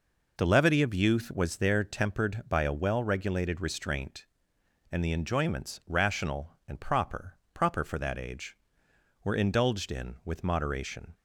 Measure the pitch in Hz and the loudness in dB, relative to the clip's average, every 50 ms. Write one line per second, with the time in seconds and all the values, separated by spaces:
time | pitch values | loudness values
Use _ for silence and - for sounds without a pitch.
0 | _ _ _ _ _ _ _ - 95 87 98 131 147 165 156 147 147 123 107 92 | _ _ _ _ _ _ _ 0 4 6 6 6 6 6 4 4 2 2 2 2
1 | 98 107 113 117 117 - - 98 90 85 - - - 98 104 104 101 - - - | 4 4 4 2 0 -4 -2 0 0 0 0 0 2 2 2 2 0 -2 -2 -2
2 | 107 104 - - 110 104 101 107 - - 85 80 76 73 71 73 87 98 107 120 | -2 -2 0 -2 -2 -2 -2 -6 -4 0 0 2 2 0 0 0 0 0 2 0
3 | 120 107 98 95 95 101 92 92 90 87 85 78 78 78 - - - - 73 69 | 0 0 -2 0 0 -2 0 0 0 -2 -2 -2 -4 -4 -4 -6 -4 -4 -4 -4
4 | 67 - _ - - _ _ _ _ _ _ _ _ _ _ _ _ _ - 90 | -4 -8 _ -18 -20 _ _ _ _ _ _ _ _ _ _ _ _ _ -2 0
5 | 85 82 82 85 82 - 117 135 151 131 92 67 - - - - _ - 82 85 | 0 2 0 0 0 0 0 0 0 0 -2 -4 -6 -10 -14 -14 _ -2 2 2
6 | 98 104 - - - 80 71 71 71 - - _ _ - 71 - - - 147 131 | 2 2 0 -2 -2 -2 -4 -4 -8 -12 -18 _ _ -12 -10 -8 -2 0 0 0
7 | 85 - - - - 92 - _ _ _ _ - 170 170 - - 76 - - 78 | 0 -2 -6 -10 -10 -12 -18 _ _ _ _ -2 -2 0 0 -2 -4 -2 -4 -4
8 | 69 69 64 62 64 62 64 64 - - - _ _ _ _ _ _ _ _ _ | -2 -4 -4 -4 -8 -8 -10 -10 -12 -14 -14 _ _ _ _ _ _ _ _ _
9 | _ _ _ _ _ 98 113 104 101 101 92 117 123 127 117 95 - - 78 65 | _ _ _ _ _ -2 2 2 2 4 4 4 4 4 2 0 -4 -6 -6 -6
10 | 62 62 62 - _ 80 82 - - 90 85 80 76 71 69 65 67 - - - | -6 -8 -10 -10 _ -6 -6 -2 0 0 0 2 0 0 -2 -2 -4 -8 -10 -12
11 | - - - _ | -14 -16 -18 _